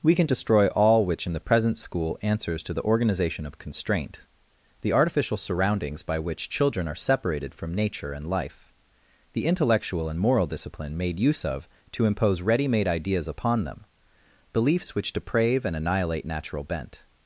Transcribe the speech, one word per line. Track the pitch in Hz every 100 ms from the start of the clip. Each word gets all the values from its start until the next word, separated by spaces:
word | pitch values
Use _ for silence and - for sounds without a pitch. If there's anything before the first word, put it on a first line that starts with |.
We | 151
can | 170
destroy | 160 131 - 107 101
all | - 107 113
which | 92 82 -
in |
the | 80 -
present | 117 113 113
school | - 87 80 -
answers | 104 107 - 82
to | -
the | 80
organization | 107 113 117 90 85 -
of | 73 -
constraint, | - - - 98 71 - - _ _ _ _ _
the | 107
artificial | 101 165 - - 104
surroundings | - 87 95 104 73 76
by | - 80
which | 82 80 -
children | - 143 104 82
are | -
separated | - 135 90 76 69
from | - 82
nature | 90 107 - 73
and | 71 78
life, | 92 69 - _ _ _ _ _ _ _
the | 117 120
intellectual | 180 131 110 - 87 80
and | 80
moral | 107 123
discipline | 82 76 85 - 73 80
made | 90 85
use | 127 151
of | 78 67 - _ _
to | -
impose | 110 104 107 87
ready | 90 120 139
made | 113 92
ideas | 85 82 95 78
upon | 78 120 117
them, | 78 - - _ _ _ _ _ _
beliefs | 117 123 180 -
which | 104 -
deprave | - - 117 113 131
and | 113
annihilate | 80 80 95 87 80 -
natural | 78 - 76
bent. | 73 85 60 - _ _